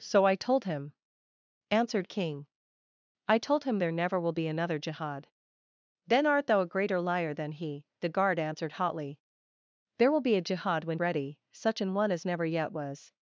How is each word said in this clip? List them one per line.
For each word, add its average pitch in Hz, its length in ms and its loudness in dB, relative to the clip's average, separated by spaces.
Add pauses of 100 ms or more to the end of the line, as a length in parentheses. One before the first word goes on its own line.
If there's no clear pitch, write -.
"So 196 220 4
I 190 80 6
told 254 320 0
him!" 147 300 -6 (720)
answered 214 400 0
King. 151 400 -4 (800)
"I 220 100 4
told 285 280 0
him 220 140 0
there 170 120 0
never 175 260 0
will 170 140 0
be 160 160 -2
another 160 320 -2
jihad."' 151 480 -8 (800)
"Then 262 180 4
art 285 220 2
thou 202 140 4
a 180 40 2
greater 190 360 0
liar 175 320 0
than 151 180 -6
he!" 147 340 -8 (140)
the 175 80 -2
guard 185 320 2
answered 156 340 -4
hotly. 151 460 -4 (760)
"There 240 120 6
will 302 120 4
be 240 140 4
a 185 60 2
jihad 165 440 -2
when 165 140 -2
ready, 160 420 -2 (120)
such - 300 -2
an 190 120 0
one 202 180 0
as 170 140 -2
never 170 220 0
yet 160 240 -2
was! 143 400 -8 (220)